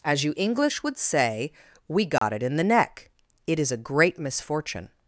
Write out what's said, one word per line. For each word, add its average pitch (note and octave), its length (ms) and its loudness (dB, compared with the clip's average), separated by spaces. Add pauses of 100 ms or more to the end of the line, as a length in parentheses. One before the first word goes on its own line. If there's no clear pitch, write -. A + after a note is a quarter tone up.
As D3 200 0
you D3+ 120 0
English A#3+ 460 0
would D4 160 -4
say, B2 540 0 (380)
we F#3+ 160 2
'got C3+ 260 0
it G#2+ 100 -4
in B2+ 140 0
the D#3+ 80 2
neck.' G#3+ 460 2 (380)
It D#3 120 2
is C#3 120 0
a A2+ 140 -6
great D#3 320 4
misfortune." D3 760 -6 (160)